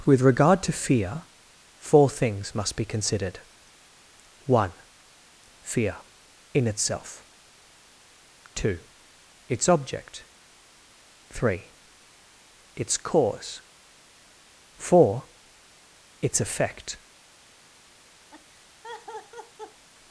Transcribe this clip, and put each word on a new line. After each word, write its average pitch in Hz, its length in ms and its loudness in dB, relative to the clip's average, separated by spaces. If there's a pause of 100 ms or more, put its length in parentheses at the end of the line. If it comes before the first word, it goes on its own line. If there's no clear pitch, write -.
With 135 180 6
regard 143 420 6
to - 80 -2
fear, 120 560 -2 (500)
four 143 320 6
things 104 460 -4
must 104 200 -4
be 113 100 -4
considered: 104 540 -4 (1080)
one, 110 260 2 (880)
Fear, 107 340 -2 (600)
in 135 100 2
itself; - 580 -6 (1300)
two, 92 240 -4 (680)
Its - 220 -2
object; - 560 -2 (1040)
three, - 440 -4 (1000)
Its - 220 -4
cause; - 640 -2 (1120)
four, 135 520 4 (960)
Its - 180 -2
effect. - 560 -6 (3250)